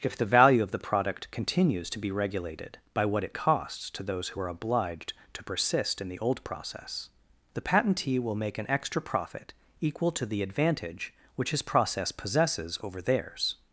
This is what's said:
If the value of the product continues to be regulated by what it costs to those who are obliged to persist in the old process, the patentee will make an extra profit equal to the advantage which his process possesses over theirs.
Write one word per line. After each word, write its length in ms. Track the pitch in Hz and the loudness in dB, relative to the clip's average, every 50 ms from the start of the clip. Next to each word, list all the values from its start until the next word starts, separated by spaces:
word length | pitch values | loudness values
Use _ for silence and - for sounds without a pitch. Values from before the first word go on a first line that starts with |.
If 160 | - 131 - | -2 -2 0
the 80 | - 120 | 0 0
value 380 | 98 120 123 127 139 135 117 104 | 6 10 10 10 10 10 6 4
of 80 | 95 | 0
the 80 | - 104 | -2 -6
product 500 | - - - 101 95 98 92 - - - | -2 0 0 2 2 0 -4 -6 -10 -8
continues 580 | - 120 107 - - 175 190 160 107 87 85 - | -6 -4 -4 0 2 4 4 4 4 0 -4 -6
to 80 | - 110 | -6 -4
be 100 | 104 101 | -4 -2
regulated 720 | 95 104 101 98 98 95 87 82 80 80 - - - - _ _ _ | 0 0 -2 0 -2 -4 -4 -6 -8 -8 -12 -12 -14 -18 _ _ _
by 120 | 110 107 | 0 2
what 180 | 104 101 104 98 | 2 2 0 -2
it 120 | - | -2
costs 580 | - - - 151 160 87 82 - - - - - | -6 0 2 4 4 4 0 -6 -10 -10 -10 -10
to 120 | - - | -10 -8
those 260 | 98 101 95 92 87 - | -4 -4 -4 -4 -4 -6
who 120 | - 98 | -4 -4
are 100 | 95 90 | -4 -4
obliged 640 | 85 85 107 110 123 120 98 87 85 80 - - - - - - | -4 -6 -2 0 0 2 0 -2 -6 -8 -10 -14 -14 -14 -20 -18
to 120 | _ - - | _ -14 -8
persist 580 | - 95 - - - - 151 - - - - | -6 -4 -2 -2 0 0 0 0 -2 -4 -4
in 80 | 98 92 | -4 -6
the 80 | 90 - | -6 -2
old 260 | 110 120 131 - - | 0 0 0 -2 -4
process, 640 | - - 80 - - - - - - - - - - _ _ _ _ - _ _ _ _ | -10 -8 -8 -8 -10 -10 -10 -12 -10 -12 -12 -12 -14 _ _ _ _ -20 _ _ _ _
the 80 | - | -8
patentee 580 | - - 175 202 - 208 185 - - 135 131 127 | -2 2 2 4 4 4 0 0 0 0 0 0
will 160 | 120 117 104 | 0 0 -2
make 220 | 107 107 107 - - | -2 -2 -2 -4 -6
an 120 | 107 - | -2 -2
extra 300 | 135 139 - - - 165 | -2 -2 -2 -2 -4 -4
profit 540 | - - - 101 85 - - - - - - _ _ _ _ - | -2 0 -2 -2 -2 -2 -10 -12 -12 -14 -20 _ _ _ _ -2
equal 320 | - 151 - - 170 170 | -2 -2 0 0 -2 0
to 140 | - - 127 | 0 -2 -4
the 160 | 104 110 101 | -2 0 -2
advantage 720 | 98 95 98 - 151 165 165 - - 85 85 - - - _ _ - - _ | -2 -2 0 2 2 2 2 0 -4 -8 -8 -10 -12 -12 _ _ -20 -12 _
which 160 | - 127 - | -4 -2 0
his 100 | 160 143 | -2 -2
process 500 | - - - 131 110 - - 101 90 - | -4 4 4 4 4 4 0 -2 -2 -4
possesses 640 | - - - 98 107 151 165 156 - - 80 82 - - | -6 -6 -8 0 2 2 2 2 0 -4 -6 -6 -6 -8
over 200 | - 101 90 92 | -8 -8 -8 -4
theirs. 540 | 87 - 131 113 82 - - - - - - _ _ _ | 0 2 2 2 0 -6 -8 -4 -4 -4 -4 _ _ _